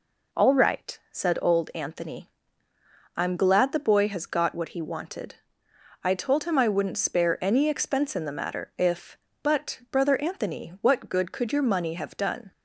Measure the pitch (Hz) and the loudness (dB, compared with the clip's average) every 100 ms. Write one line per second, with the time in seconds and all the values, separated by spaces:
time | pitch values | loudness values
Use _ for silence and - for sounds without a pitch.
0 | _ _ _ - 220 277 202 - - - | _ _ _ 4 4 6 4 2 -10 -16
1 | _ - 185 170 175 170 160 165 160 - | _ -2 0 2 2 2 0 -6 -8 -8
2 | 170 127 175 _ _ _ _ _ _ _ | -10 -10 -12 _ _ _ _ _ _ _
3 | _ - 180 180 185 190 269 294 254 202 | _ -4 -2 0 4 4 4 0 2 4
4 | 208 196 - 175 170 - 160 170 156 160 | 2 -4 -4 0 0 -2 -8 -6 -6 -8
5 | 160 - - - _ _ _ _ - - | -10 -12 -12 -14 _ _ _ _ -20 -4
6 | 185 190 - 294 339 311 233 196 196 202 | -2 -2 2 0 2 2 2 2 -2 -2
7 | - 175 170 - 190 247 302 294 - 269 | -2 0 0 0 2 2 2 -2 -2 0
8 | 285 175 156 143 - - 87 - 180 175 | 0 -2 -6 -6 -6 -6 -10 0 0 0
9 | - - _ _ 294 294 - - - 262 | -10 -20 _ _ 0 0 -2 -14 -4 0
10 | 269 277 311 381 190 143 160 180 254 269 | 2 0 -2 -4 -4 -4 -10 0 2 2
11 | 202 185 180 - 226 285 269 190 170 170 | 0 -2 -2 -4 -2 0 0 0 -2 -6
12 | - - 202 - 185 _ | -8 -4 -4 -4 -12 _